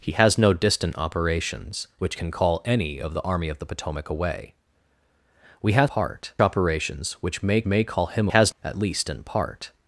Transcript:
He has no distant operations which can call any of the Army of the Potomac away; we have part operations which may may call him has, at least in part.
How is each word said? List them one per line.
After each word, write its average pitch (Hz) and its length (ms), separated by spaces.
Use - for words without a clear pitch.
He - 120
has 110 260
no 107 120
distant 90 460
operations 82 880
which - 180
can 85 140
call 85 340
any 85 340
of 78 140
the 78 80
Army 85 280
of 76 100
the - 80
Potomac - 420
away; 82 460
we 104 120
have 139 180
part - 580
operations 82 800
which - 200
may 101 220
may 101 200
call 90 240
him 107 220
has, 110 320
at - 160
least 98 320
in - 140
part. - 480